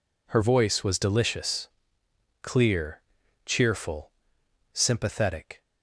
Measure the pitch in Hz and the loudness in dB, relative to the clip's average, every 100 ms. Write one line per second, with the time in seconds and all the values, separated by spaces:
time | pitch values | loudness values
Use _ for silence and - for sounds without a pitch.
0 | _ _ _ 117 107 127 107 - 104 92 | _ _ _ 2 4 4 4 0 -2 0
1 | 101 107 117 - - - - _ _ _ | 2 2 0 -4 -6 -8 -10 _ _ _
2 | _ _ _ _ - 127 117 90 76 - | _ _ _ _ -2 2 2 2 -4 -12
3 | _ _ _ _ - - 120 98 - 76 | _ _ _ _ -6 0 2 0 -6 -8
4 | - _ _ _ _ _ _ - - 117 | -12 _ _ _ _ _ _ -2 0 0
5 | 107 - 104 80 _ - _ _ | -2 0 -2 -2 _ -20 _ _